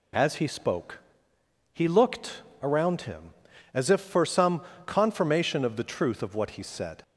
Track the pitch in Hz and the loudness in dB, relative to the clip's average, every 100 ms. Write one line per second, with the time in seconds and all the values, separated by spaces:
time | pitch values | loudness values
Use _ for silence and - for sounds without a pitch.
0 | _ - 147 - 151 - - 87 - - | _ 2 2 2 -4 -2 -2 -2 -6 -20
1 | _ _ _ _ _ _ _ - 165 180 | _ _ _ _ _ _ _ -2 2 4
2 | 247 - - - - - 143 147 175 175 | 4 0 -12 -14 -18 -8 0 2 2 -2
3 | - 80 82 - _ - - 131 127 190 | -6 -10 -14 -20 _ -20 -4 -2 2 2
4 | - 180 156 - 180 175 - - - - | 4 2 2 4 4 2 -6 -16 -2 2
5 | 220 214 165 160 165 156 123 110 113 - | 2 2 2 2 0 0 -2 -2 -8 -2
6 | 143 110 104 104 104 - 95 - 87 80 | -2 0 -4 -4 -4 -6 -12 -8 -8 -10
7 | - | -20